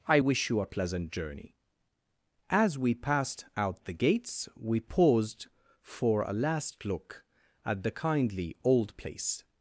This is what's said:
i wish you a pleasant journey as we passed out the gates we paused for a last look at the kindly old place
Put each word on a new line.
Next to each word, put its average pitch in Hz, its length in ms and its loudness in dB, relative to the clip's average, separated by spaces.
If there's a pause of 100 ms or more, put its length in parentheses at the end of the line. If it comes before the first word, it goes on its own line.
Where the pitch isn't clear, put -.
i 156 120 6
wish 139 320 2
you 110 120 2
a 95 60 -2
pleasant 90 440 -4
journey 76 460 -8 (920)
as 185 300 2
we 123 160 2
passed 139 520 -2 (100)
out 98 260 -2
the 92 100 -8
gates 151 600 0
we 113 240 -2
paused 117 720 2 (340)
for 110 400 0
a 101 100 -4
last 143 520 -4
look - 400 -8 (400)
at 101 180 -4
the 110 80 0
kindly 110 760 -2
old 123 340 2
place - 460 -4 (180)